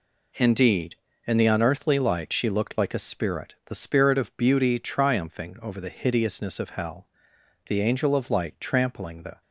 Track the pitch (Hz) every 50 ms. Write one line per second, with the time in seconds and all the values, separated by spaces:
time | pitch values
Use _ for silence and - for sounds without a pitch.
0 | _ _ _ _ _ _ _ - 127 120 117 110 131 120 104 90 80 80 - _
1 | _ _ _ _ _ - 117 113 113 110 110 107 113 127 143 - - 160 139 139
2 | 131 113 90 85 82 _ - - - 113 98 104 104 - - - 101 - - 101
3 | - - - _ 117 101 90 78 - - - _ _ - 104 - - - - 139
4 | 139 139 135 135 123 - _ - 120 127 139 135 131 127 120 117 - - - -
5 | 139 139 131 98 82 82 _ - 85 90 92 - 113 110 92 95 85 90 - -
6 | - 131 120 117 113 107 - - 107 95 - - 101 - - - 87 82 82 90
7 | - _ _ _ _ _ _ _ _ _ _ _ _ - 104 101 101 113 127 127
8 | - 143 143 139 123 - 120 95 85 80 _ _ - - - 127 127 127 _ -
9 | 95 82 82 82 82 - - _ _ _